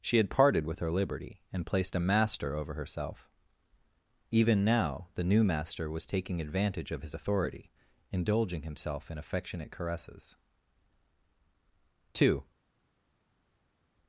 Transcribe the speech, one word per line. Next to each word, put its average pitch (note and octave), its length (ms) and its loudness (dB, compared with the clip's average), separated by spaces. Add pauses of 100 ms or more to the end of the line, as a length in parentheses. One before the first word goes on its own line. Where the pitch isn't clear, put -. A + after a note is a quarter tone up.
She - 160 2
had G#2+ 140 4
parted A#2 340 4
with D#2+ 140 -4
her E2 120 0
liberty, E2 520 -4 (100)
and F2+ 120 -4
placed F#2+ 300 0
a F#2 40 2
master F#2+ 560 2
over D2+ 180 -4
herself; D2 560 -6 (1000)
even A2 340 6
now E2+ 480 0
the F2+ 100 -2
new G2+ 200 6
master D#2 480 0
was D#2+ 160 -4
taking F2+ 340 -2
advantage F2 500 -2
of D2 120 -4
his D2+ 120 -8
authority, F#2 560 -2 (400)
indulging F2+ 520 0
himself D2+ 480 -6
in D#2+ 80 -8
affectionate F2 540 -6
caresses. - 680 -8 (1800)
Two F2 320 4 (1600)